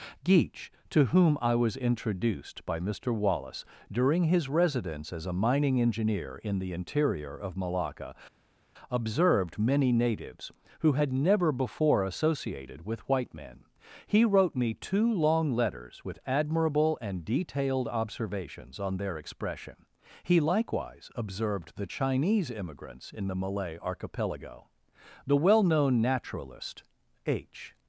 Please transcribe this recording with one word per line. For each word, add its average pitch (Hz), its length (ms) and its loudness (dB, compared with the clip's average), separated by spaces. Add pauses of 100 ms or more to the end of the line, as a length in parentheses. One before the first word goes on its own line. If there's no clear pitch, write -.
(240)
Geach - 480 4 (180)
(to 147 160 6
whom 160 360 6
I 120 140 2
was 120 220 2
introduced 110 880 -2
by 85 140 -2
Mister 101 340 -2
Wallace), 90 520 -2 (260)
during 139 320 2
his 160 240 2
residence 131 640 -2
as 80 140 -6
a 90 80 -2
mining 131 480 2
engineer 107 560 0
in 101 200 -2
the 92 140 -4
interior 85 640 -2
of 85 220 -6
Malacca, 85 580 -4 (720)
observed 117 720 2
many 131 320 4
natives, 110 640 -2 (280)
who 156 120 4
had 143 200 0
never 170 380 2
before 123 540 2
associated 82 800 -4
with 113 240 -6
white 131 260 0
men. 64 300 -14 (420)
He 220 180 4
wrote 196 300 4
me 120 180 2
two 220 400 0
long 160 380 2
letters 85 540 -2
with 92 200 -6
admirable 151 760 0
and 95 240 -4
detailed 135 640 -2
observations 98 880 -6
on 95 200 -2
their 95 180 -4
expression. - 680 -10 (380)
He 175 160 4
likewise 147 760 -2
observed 101 600 -4
the 101 100 -4
Chinese 143 680 0
immigrants 76 640 -10
in 101 160 -4
the 95 80 -2
Malay 95 420 -4
archipelago. 85 880 -6 (580)
The 139 100 2
well 196 260 4
known 143 400 4
naturalist, 80 800 -4 (420)
H. - 500 -6 (140)